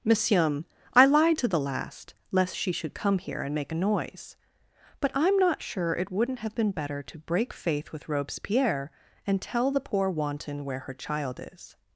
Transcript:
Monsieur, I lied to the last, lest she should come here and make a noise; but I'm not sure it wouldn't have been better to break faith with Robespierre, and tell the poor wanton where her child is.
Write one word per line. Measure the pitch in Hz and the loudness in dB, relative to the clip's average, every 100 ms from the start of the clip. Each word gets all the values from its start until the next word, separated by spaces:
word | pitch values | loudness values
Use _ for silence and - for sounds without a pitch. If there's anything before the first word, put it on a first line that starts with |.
Monsieur, | 214 220 - 190 160 143 - _ - | 4 2 4 4 4 0 -4 _ 2
I | 247 | 6
lied | 269 294 330 320 | 8 6 4 2
to | 220 | 2
the | 165 | 0
last, | 139 131 139 - - _ _ | 0 -4 -6 -12 -20 _ _
lest | 185 185 - | 0 0 -2
she | - | -4
should | 175 147 | -4 -6
come | - 202 196 | -2 0 0
here | - - | -2 -6
and | 135 | -4
make | 151 143 | -4 -4
a | |
noise; | 160 196 196 120 - - - _ _ _ _ - _ | -2 0 0 -2 -10 -18 -20 _ _ _ _ -20 _
but | 277 | -2
I'm | 269 330 403 | 2 4 4
not | 359 - | 4 0
sure | - 196 170 | -6 -2 0
it | - 190 | 0 -2
wouldn't | 185 240 254 | -2 -2 -2
have | 220 | -6
been | - 214 | -2 -2
better | 185 143 143 | -2 -6 -6
to | 139 156 | -10 -16
break | - 175 240 | -2 -2 0
faith | - 175 147 - | -4 -2 -2 -4
with | 151 - | -12 -4
Robespierre, | 147 143 - - 226 254 143 139 _ _ _ | -2 -2 -8 -2 2 2 0 -6 _ _ _
and | - 196 | -2 -2
tell | - 240 262 | 0 0 2
the | 277 | 0
poor | - 196 190 | 0 0 0
wanton | 156 147 143 - 143 | 0 -2 -4 -6 -6
where | 139 131 | -6 -6
her | 131 | -8
child | 131 - 151 139 127 | -12 -6 -4 -4 -6
is. | - - - - _ | -12 -16 -20 -20 _